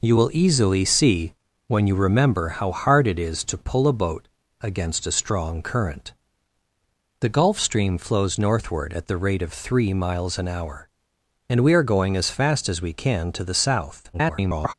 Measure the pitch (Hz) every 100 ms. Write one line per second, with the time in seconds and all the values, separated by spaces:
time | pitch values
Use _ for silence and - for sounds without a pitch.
0 | 113 117 117 160 185 139 101 95 95 -
1 | 143 87 82 _ _ _ _ 107 101 95
2 | 95 110 139 90 85 - 98 - - 143
3 | 123 85 82 80 - - - 127 143 120
4 | 87 78 _ _ _ _ 110 95 85 -
5 | - - - 101 80 82 - 120 98 73
6 | - _ _ _ _ _ _ _ _ _
7 | _ _ 117 143 180 214 - 107 98 90
8 | - 107 98 - 104 110 - 80 73 80
9 | - 90 98 95 85 - - 127 104 95
10 | 90 87 90 - 90 87 82 76 - _
11 | _ _ _ _ _ 123 139 170 127 98
12 | 95 95 - - 143 156 - 82 87 -
13 | 135 101 85 - 92 90 - 120 73 -
14 | - 90 160 - 95 82 78